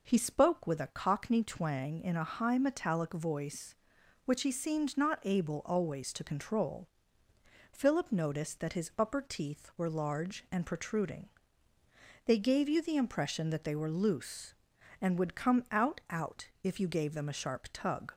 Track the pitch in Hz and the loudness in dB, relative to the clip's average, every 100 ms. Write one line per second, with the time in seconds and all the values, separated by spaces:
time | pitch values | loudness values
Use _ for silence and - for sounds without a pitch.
0 | - 233 - - 311 320 - 156 135 - | 4 4 4 6 6 6 -2 -2 -4 -2
1 | - 202 - 233 214 - 160 135 139 165 | 0 0 2 0 2 -4 -2 -2 -4 -4
2 | 185 170 156 - 226 254 269 262 170 165 | -2 -2 -2 -2 0 2 2 0 -2 0
3 | 165 165 165 147 143 - - - _ _ | -2 -4 -4 -4 -6 -10 -14 -20 _ _
4 | - _ - 254 285 254 320 311 294 - | -20 _ 0 0 0 -2 -2 0 0 2
5 | 302 - 190 196 156 147 - 180 170 139 | 0 0 0 0 0 -4 0 0 0 -4
6 | 127 - 156 143 - 220 147 - 180 _ | -8 -8 -6 -6 -2 0 0 -4 -14 _
7 | _ _ _ _ _ - - - 269 320 | _ _ _ _ _ -20 -20 4 4 4
8 | 349 185 156 143 151 - 160 - 160 - | 2 0 0 -2 -6 -4 -4 -4 -4 0
9 | 220 277 269 - 147 151 - - 165 156 | 0 0 -4 -6 -6 -8 -14 -6 -4 -2
10 | 147 147 175 - - 180 - 170 - 214 | -2 -2 -4 -8 -6 -4 -2 -4 -2 -2
11 | 185 - - _ _ _ _ _ _ - | -2 -6 -14 _ _ _ _ _ _ -20
12 | - - - 226 226 269 285 320 330 302 | -20 -6 2 4 6 4 4 2 2 0
13 | 240 - 151 - 160 156 156 151 156 165 | 0 0 -2 0 -2 -2 -2 -2 -2 2
14 | 214 143 - - - - _ _ - - | 2 2 -4 -12 -14 -20 _ _ -20 -4
15 | 190 175 175 - 254 247 - 214 254 349 | 0 2 0 0 2 2 2 2 2 -2
16 | - 165 156 - - _ 190 180 185 165 | -6 -4 -4 -8 -20 _ -6 -2 -2 0
17 | 151 156 147 139 147 131 - - 190 147 | -2 -2 -6 -4 -6 -6 -10 -4 -4 -4
18 | - | -6